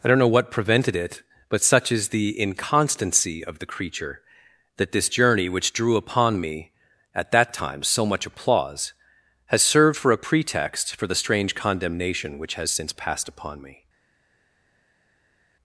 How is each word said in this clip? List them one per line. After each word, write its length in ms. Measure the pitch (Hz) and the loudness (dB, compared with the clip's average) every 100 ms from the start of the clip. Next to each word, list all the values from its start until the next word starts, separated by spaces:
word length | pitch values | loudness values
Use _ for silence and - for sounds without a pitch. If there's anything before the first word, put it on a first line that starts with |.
I 40 | - | 4
don't 120 | 131 | 4
know 80 | 120 | 6
what 220 | 120 120 | 4 2
prevented 460 | - 104 117 131 | -4 2 2 2
it; 260 | 90 87 - _ _ _ | -4 -6 -10 _ _ _
but 140 | 104 | 0
such 300 | - 127 - | 4 4 4
is 180 | 117 107 | -2 -2
the 320 | 113 104 110 | -2 -2 -2
inconstancy 1040 | 101 92 - 147 151 - 95 - 90 80 | -4 -4 0 0 2 -2 0 0 0 -6
of 140 | 85 78 | -10 -12
the 80 | - | -12
creature, 560 | - 92 - 73 - _ _ _ _ _ - | -8 -8 -8 -10 -12 _ _ _ _ _ -4
that 160 | 95 | -2
this 160 | 104 - | 0 0
journey, 380 | - 123 110 90 | 4 4 4 0
which 260 | 90 - | -2 -4
drew 220 | - 117 | -2 0
upon 460 | 110 - 127 117 101 | 0 0 2 2 0
me 320 | 82 78 - _ _ _ _ | -4 -8 -14 _ _ _ _
at 180 | 92 - | -8 2
that 200 | 117 120 | 2 2
time 320 | - 78 69 | -2 -8 -4
so 220 | - - 107 | -2 0 0
much 200 | 95 - | -2 -4
applause, 680 | - - 113 69 71 - _ _ _ _ _ _ | -6 2 2 0 -8 -10 _ _ _ _ _ _
has 140 | 113 | 2
served 360 | - 151 151 143 | 4 6 4 4
for 140 | 135 | 2
a 120 | 110 | 2
pretext 720 | - 160 151 - 73 - - - | 0 -2 0 -4 -4 -4 -8 -6
for 100 | 98 | -4
the 100 | 90 | -2
strange 380 | - 104 98 | 0 0 0
condemnation 840 | - 107 92 87 85 90 87 76 71 | -2 -2 0 -2 -2 -4 -4 -8 -10
which 160 | 80 | -10
has 180 | - 80 | -6 -4
since 220 | - 78 | -4 -6
passed 340 | - - 76 - | -6 -6 -6 -8
upon 340 | - 78 73 | -10 -12 -12
me. 220 | 69 67 _ _ _ _ _ _ _ _ _ _ _ _ _ _ _ _ _ _ | -18 -20 _ _ _ _ _ _ _ _ _ _ _ _ _ _ _ _ _ _